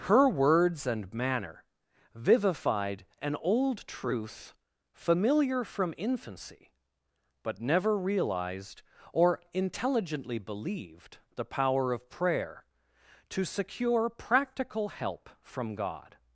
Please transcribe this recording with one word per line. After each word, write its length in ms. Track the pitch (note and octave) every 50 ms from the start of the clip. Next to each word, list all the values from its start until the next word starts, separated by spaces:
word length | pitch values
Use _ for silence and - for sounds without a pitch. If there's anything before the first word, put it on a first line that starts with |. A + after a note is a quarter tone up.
| -
Her 220 | - G3+ B3 C#4+
words 600 | C4+ F#3 C#3 C3+ C#3+ D#3 E3+ F3 F3 E3+ D3 -
and 260 | B2+ A#2 A2 G2 F#2 G#2
manner 500 | A2+ B2 C3 C3 A#2+ G2 E2 E2 - _ _ _ _ _ _ _ _ _ _ _
vivified 880 | A2+ A2+ D#3+ A3 A#3 G3 G3 E3 - - C#3 A2 G#2 G2+ G2+ G2+ - - _ _ _
an 160 | C#3+ D3 C#3+
old 500 | - - E3+ G#3+ B3 C4+ C4+ B3 F#3+ -
truth 680 | - - - - B2+ B2+ A2+ G#2+ A2 - - - - - _ _ _ _ _ _ _ _
familiar 720 | - - - E3+ F3 G3 A#3+ D4 D4+ D4 B3+ C4 B3+ A3
from 300 | - - - F#3+ E3+ -
infancy, 800 | - F#3 A#3+ C4 - - - F#2+ - - - E2+ - - _ _ _ _ _ _ _ _ _ _ _ _ _ _ _ _
but 180 | - - F#2+
never 340 | A2+ B2+ D#3 F3+ F3+ G#3+ G#3+
realized 880 | G3+ F3+ F#3+ G3+ G3+ D#3+ A2 F#2+ F2+ F2+ F2+ F#2 F#2+ G2 - - - - _ _ - - - -
or 280 | E3 F3 F3 F3 - - _ -
intelligently 880 | F#3 F#3+ F#3 - - - C4+ C#4 A#3 F#3+ D3 D3+ C#3 - A#2+ A#2+ A2+
believed 800 | F#2+ A2 G#2 G#2 A2 E3 G#3 F3 G2 E2 D#2+ F2 - - - - _ _ _
the 100 | - A#2
power 480 | - - - C3+ C3+ C3 C3+ C3 B2+ B2
of 160 | A#2 - _
prayer 560 | - - F3+ F3+ D#3+ B2 F#2 D#2+ D#2+ - _ _ _ _ _ _ _ _ _ - - - _ _
to 160 | - F#3+ F#3
secure 640 | - - - F#3+ - - - B3 A#3+ A#3+ A3+ A3+ A#3
practical 800 | - - - - A3+ C4 C#4+ - _ - C4 C4 - A3+ G#3 G3
help 400 | - - C3 G2+ F2 - _ - - _
from 360 | _ - - C3+ A#2+ A2 G#2
God. 420 | G2 G2+ F#2 E2 D2 - - - _ _ _ _